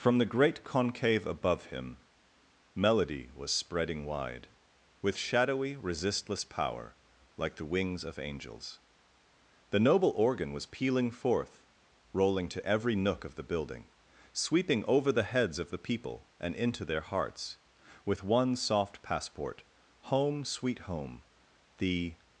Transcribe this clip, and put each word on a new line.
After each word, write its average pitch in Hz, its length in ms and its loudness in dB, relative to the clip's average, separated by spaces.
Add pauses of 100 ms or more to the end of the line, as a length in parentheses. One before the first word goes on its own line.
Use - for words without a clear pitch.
From 123 160 6
the 123 80 6
great 127 380 2
concave 120 640 0
above 85 400 0
him, 64 300 -10 (760)
melody 85 640 2
was 69 180 -6
spreading 82 500 -4
wide, 69 440 -6 (520)
with 98 160 -2
shadowy 135 600 0
resistless 95 680 -4
power, 58 520 -6 (420)
like 78 200 -4
the 78 100 -8
wings 90 360 -2
of 78 140 -8
angels. 67 600 -12 (920)
The 101 100 4
noble 160 380 6
organ 98 360 2
was 71 120 -8
pealing 127 460 0
forth, 107 500 -2 (520)
rolling 95 360 2
to 90 160 -8
every 110 300 2
nook 95 280 2
of 71 120 -12
the 73 80 -10
building, 67 460 -4 (440)
sweeping 156 540 2
over 135 240 4
the 110 180 2
heads 104 300 0
of 82 100 -4
the 90 80 -6
people 71 520 -6 (100)
and 85 160 -4
into 120 280 -2
their 78 180 -2
hearts - 580 -6 (440)
(with 101 200 -2
one 123 320 2
soft 104 480 0
passport), - 580 -6 (400)
"Home, 143 420 0
sweet - 360 -4 (100)
home!" 65 320 -8 (560)
The 87 380 0 (240)